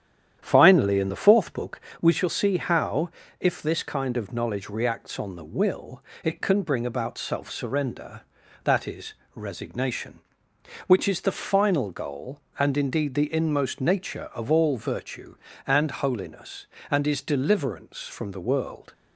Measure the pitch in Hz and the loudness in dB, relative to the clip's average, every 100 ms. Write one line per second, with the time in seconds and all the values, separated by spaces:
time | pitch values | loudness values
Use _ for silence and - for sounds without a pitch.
0 | _ _ _ _ - 135 165 180 101 98 | _ _ _ _ 4 8 10 8 4 2
1 | 95 95 - 226 - - 90 - - - | 0 4 6 6 2 -8 -8 -12 -18 2
2 | 165 165 175 - 202 180 - 170 101 110 | 2 2 -2 0 0 0 0 0 2 -2
3 | 170 - - _ 180 - 151 165 - 143 | -2 -8 -20 _ -2 0 -2 -2 -2 -4
4 | 135 123 104 117 117 104 95 107 120 117 | -2 -2 -2 -2 -2 -2 -4 -2 -2 -2
5 | - - 104 87 78 113 202 - 76 - | -8 -6 -6 -8 -8 -2 -2 -2 -10 -16
6 | - - 165 - - 202 156 127 120 120 | -18 -4 -4 -4 0 0 2 -2 0 -2
7 | 117 - - 98 - - 117 135 135 - | -4 -6 -6 -6 -6 -8 -4 -2 -2 -4
8 | - 110 _ _ _ - - 135 - 87 | -12 -16 _ _ _ -6 0 0 -2 -10
9 | - - _ - 104 90 90 101 131 - | -14 -16 _ -10 -8 -8 -8 -4 -4 -4
10 | - 82 _ _ _ _ - - - 185 | -10 -16 _ _ _ _ -20 -18 4 4
11 | - 185 202 - - 196 202 165 101 - | 6 0 -2 -2 0 4 4 2 0 -4
12 | 76 71 92 143 _ - 143 139 139 156 | -8 -8 -10 -12 _ 0 2 2 0 0
13 | 147 135 151 160 160 147 135 - 135 196 | 0 0 0 0 0 0 -2 0 0 0
14 | - - 76 - 113 160 160 123 139 107 | -2 -10 -10 -8 2 2 4 0 -2 -4
15 | - - - - - - - 139 151 - | -6 -14 -16 -20 -20 -14 2 2 2 -2
16 | 139 113 87 - - - - - - 143 | -2 -2 -6 -10 -16 -16 -18 -20 -2 0
17 | 147 147 - 139 143 202 139 80 - - | 2 -2 -2 -2 2 2 0 -6 -14 -16
18 | - - 101 95 92 135 80 - - _ | -14 -8 -6 -4 0 0 -2 -10 -18 _
19 | _ | _